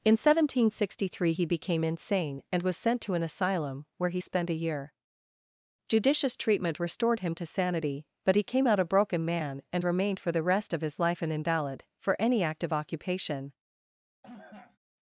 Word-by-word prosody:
In 220 Hz, 0 st, +7 dB
seventeen 290 Hz, -5 st, +4 dB
sixty 210 Hz, -1 st, -2 dB
three 175 Hz, -3 st, 0 dB
he 175 Hz, +2 st, 0 dB
became 165 Hz, 0 st, -1 dB
insane 160 Hz, -3 st, -2 dB
and 175 Hz, -, +2 dB
was 185 Hz, -1 st, 0 dB
sent 235 Hz, +1 st, +1 dB
to 190 Hz, -4 st, -1 dB
an 165 Hz, -, 0 dB
asylum, 160 Hz, -5 st, -2 dB
where 180 Hz, -, +1 dB
he 180 Hz, +1 st, -3 dB
spent 180 Hz, -1 st, -1 dB
a 165 Hz, -1 st, -2 dB
year. 150 Hz, -3 st, -4 dB, 1.0 s
Judicious 265 Hz, +3 st, +4 dB
treatment 180 Hz, -7 st, +1 dB
restored 230 Hz, +7 st, +1 dB
him 170 Hz, -3 st, -2 dB
to 170 Hz, 0 st, -6 dB
sanity, 160 Hz, -5 st, -2 dB, 0.2 s
but 190 Hz, +1 st, +4 dB
he 205 Hz, -, +4 dB
came 260 Hz, +3 st, +2 dB
out 210 Hz, -3 st, +5 dB
a 185 Hz, -, +4 dB
broken 180 Hz, -2 st, +2 dB
man 150 Hz, -5 st, -3 dB
and 180 Hz, 0 st, -1 dB
remained 185 Hz, +2 st, 0 dB
for 170 Hz, -, -2 dB
the 165 Hz, -1 st, +1 dB
rest 185 Hz, +2 st, +1 dB
of 165 Hz, -, -3 dB
his 155 Hz, 0 st, -4 dB
life 170 Hz, 0 st, +1 dB
an 160 Hz, -1 st, -1 dB
invalid, 155 Hz, -3 st, -2 dB
for 195 Hz, -, +1 dB
any 230 Hz, -1 st, +3 dB
active 160 Hz, 0 st, -2 dB
occupation. 150 Hz, -2 st, -3 dB
175 Hz, 180 wpm, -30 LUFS, 160-200 Hz, 1.0 s, In